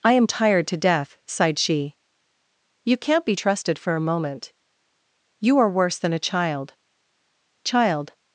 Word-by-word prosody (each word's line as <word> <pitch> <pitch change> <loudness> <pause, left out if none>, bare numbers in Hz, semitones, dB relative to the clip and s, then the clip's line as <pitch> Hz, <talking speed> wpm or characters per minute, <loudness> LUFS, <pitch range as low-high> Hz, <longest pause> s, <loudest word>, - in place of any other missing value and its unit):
"I 225 +2 +6
am 250 -2 +6
tired 205 -7 +2
to 180 - -3
death," 165 -4 0
sighed 160 -5 0
she. 145 -3 -1 0.9
"You 250 +1 +2
can't 315 +6 +1
be 215 - +1
trusted 195 -4 -1
for 170 -3 -2
a - - -3
moment. 160 -5 -4 0.9
You 255 +6 +4
are 230 -5 +5
worse 180 -2 0
than 175 -2 -2
a 165 - -2
child. 155 -6 -2 0.9
Child! 200 - +1
180 Hz, 150 wpm, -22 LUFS, 160-215 Hz, 0.9 s, I